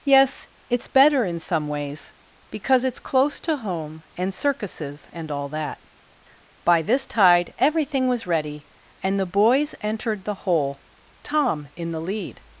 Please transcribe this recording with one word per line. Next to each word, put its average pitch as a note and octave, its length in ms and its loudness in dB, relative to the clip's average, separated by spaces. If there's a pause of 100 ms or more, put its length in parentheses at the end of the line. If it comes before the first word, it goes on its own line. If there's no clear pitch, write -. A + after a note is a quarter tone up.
"Yes, C4+ 440 4 (220)
it's A#3+ 180 -2
better C#4 380 4
in E3+ 140 -2
some D#3 280 -2
ways, D3 460 -6 (360)
because A#3 340 0
it's B3+ 160 -4
close C#4 420 0
to D#4 160 -2
home D#3+ 460 -6 (140)
and F#3 160 -2
circuses E3 800 -4
and D#3+ 200 -8
all C#3+ 180 -4
that." D3 300 -6 (880)
By E3+ 160 4
this G#3+ 240 0
tide F3 540 4
everything C#4 480 2
was B3 200 -2
ready D3+ 400 -2 (360)
and G3 160 0
the F#3+ 60 0
boys A3+ 560 2
entered G#3+ 440 -4
the G#3 80 -2
hole, D3+ 460 0 (440)
Tom G3 520 -2
in E3+ 160 -4
the D#3+ 100 -4
lead. F3 400 -6 (180)